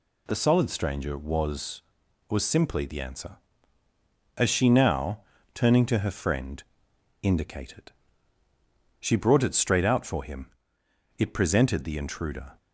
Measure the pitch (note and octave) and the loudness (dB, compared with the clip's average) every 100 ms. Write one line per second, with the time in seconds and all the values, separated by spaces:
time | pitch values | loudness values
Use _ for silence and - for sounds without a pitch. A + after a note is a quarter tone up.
0 | _ _ - G#2+ D3 F3 A#2+ - D2+ C#2+ | _ _ -8 -2 2 2 2 -2 -4 -2
1 | C#2 C#2+ D2+ D#2+ D2+ C#2+ - - _ _ | -6 -6 -2 0 0 -4 -10 -14 _ _
2 | _ _ _ G#2+ - D#3 E3 D#2 C#2+ C#2+ | _ _ _ -2 0 0 0 -2 -6 -8
3 | C2 C2 - - _ _ _ _ _ _ | -10 -10 -14 -16 _ _ _ _ _ _
4 | _ _ _ - A#2+ - B2+ B2 B2+ C#2 | _ _ _ -2 -2 4 6 6 6 2
5 | D2 G#2+ _ _ _ - A#2+ B2 A#2+ A2+ | -4 -8 _ _ _ 0 4 4 4 0
6 | G2+ - - C2+ C2 C#2 - _ _ _ | -2 -4 -2 -2 -6 -12 -16 _ _ _
7 | _ _ G2 F2 D2+ C#2 C2+ - - _ | _ _ 0 0 -2 -10 -14 -18 -20 _
8 | _ _ _ _ _ _ _ _ _ _ | _ _ _ _ _ _ _ _ _ _
9 | - A2+ A2 C#3+ C3 - - F#2 F#2 B2 | -2 0 4 4 4 -2 0 2 2 0
10 | - E2 C2+ C2+ C2+ _ _ _ _ _ | -4 -8 -8 -12 -14 _ _ _ _ _
11 | _ - A2 - F2+ G2 B2+ E2 C2+ D2+ | _ -6 -4 0 2 4 4 0 -4 -6
12 | C#2+ - D#2+ C2 C2 - _ | -8 -6 -8 -8 -12 -20 _